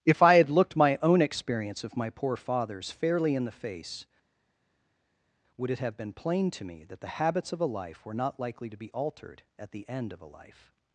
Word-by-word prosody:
If 160 +2 +6
I 175 +1 +11
had 165 -4 +8
looked 180 +3 +4
my 145 -3 +5
own 170 +2 +7
experience 110 -9 -2
of 115 - -10
my 115 -2 -3
poor 130 +2 -4
fathers 110 -4 -4
fairly 160 -3 0
in 130 -2 -2
the 120 - -8
face, 90 -4 -10 1.5
would 125 +1 -3
it 130 - -4
have 120 -5 -5
been 110 -3 -9
plain 180 - -1
to 105 - -10
me 85 -4 -14
that 95 - -16
the - - -12
habits 165 +4 -2
of 175 - -6
a 170 - +2
life 95 - -9
were 110 - -11
not 130 +3 -3
likely 120 -2 -8
to 105 - -15
be 110 0 -15
altered 150 +5 -8 0.2
at 105 - -15
the 105 +1 -13
end 120 -5 -7
of 85 - -17
a - - -17
life? 75 0 -23
125 Hz, 220 wpm, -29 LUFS, 105-155 Hz, 1.5 s, I